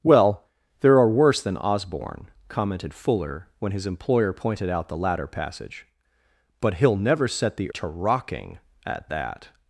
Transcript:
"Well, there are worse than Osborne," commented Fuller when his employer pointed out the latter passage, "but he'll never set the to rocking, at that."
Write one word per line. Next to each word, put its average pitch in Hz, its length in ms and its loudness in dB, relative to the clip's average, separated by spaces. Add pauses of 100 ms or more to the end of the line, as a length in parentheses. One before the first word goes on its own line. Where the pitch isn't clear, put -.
"Well, 104 460 4 (300)
there 135 180 6
are 120 120 6
worse 135 320 4
than 98 160 -4
Osborne," - 720 -6 (160)
commented 95 460 -4
Fuller 87 560 -4 (100)
when 101 120 -4
his 98 140 -6
employer 101 480 0
pointed 104 360 -4
out 87 180 -2
the 80 100 -8
latter 85 300 -2
passage, - 600 -12 (720)
"but 104 160 0
he'll 113 200 4
never 123 320 0
set - 300 -4
the 98 160 -6
to - 140 -8
rocking, 82 720 -6 (260)
at - 240 -10
that." 65 400 -8 (200)